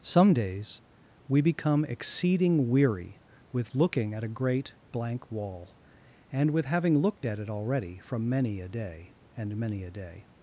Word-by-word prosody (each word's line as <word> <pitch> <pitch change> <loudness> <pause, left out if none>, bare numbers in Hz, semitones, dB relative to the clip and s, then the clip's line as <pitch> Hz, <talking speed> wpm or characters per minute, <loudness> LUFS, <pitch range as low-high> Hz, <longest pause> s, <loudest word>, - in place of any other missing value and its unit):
Some 185 +2 +7
days 105 - -3 0.5
we 140 +2 +5
become 150 -1 +2
exceeding 175 +2 +2
weary 110 -8 +2 0.3
with 125 -2 -4
looking 135 -9 +2
at 110 - -7
a - - -3
great 130 +4 -2 0.2
blank 120 +1 -5
wall 95 -4 -8 0.6
and 140 +3 +2
with 160 +1 +1
having 170 +1 +3
looked 200 +4 +1
at 110 -4 -2
it 105 0 -8
already 105 -4 -3
from 115 -1 -4
many 125 -7 0
a 90 - -10
day, 95 -5 -9 0.2
and 105 -2 -6
many 110 -4 -4
a 90 - -11
day. 90 -3 -14
120 Hz, 160 wpm, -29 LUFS, 105-145 Hz, 0.6 s, Some